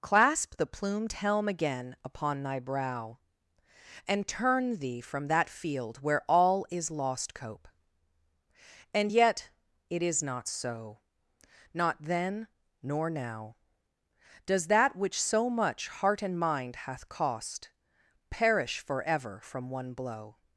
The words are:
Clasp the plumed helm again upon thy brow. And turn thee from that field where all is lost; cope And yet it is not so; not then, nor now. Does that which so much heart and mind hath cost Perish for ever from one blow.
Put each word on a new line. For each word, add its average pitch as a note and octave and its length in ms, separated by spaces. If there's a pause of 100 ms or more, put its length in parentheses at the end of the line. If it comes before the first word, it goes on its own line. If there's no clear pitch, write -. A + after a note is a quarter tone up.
Clasp - 560
the D#3+ 80
plumed G#3 480
helm G#3 340
again C#3 560
upon C#3+ 400
thy C3+ 160
brow. B2+ 600 (880)
And G3+ 200
turn B3+ 500
thee B2+ 220
from C#3+ 280
that D#3+ 220
field B2+ 520
where D3 260
all F3+ 420
is E3+ 220
lost; C3+ 420
cope A2 340 (1300)
And G#3 180
yet A3+ 420 (380)
it E3+ 120
is E3+ 220
not B2+ 240
so; A2+ 520 (760)
not E3 280
then, F3+ 460 (340)
nor D3+ 280
now. A2+ 460 (920)
Does F#3 220
that A3 280
which F#3+ 260
so A#3 300
much A3+ 380
heart G3+ 340
and F#3 180
mind C#3 360 (120)
hath B2+ 220
cost - 640 (580)
Perish A3 500
for - 240
ever B2+ 380
from B2+ 280
one B2+ 240
blow. A2 440 (180)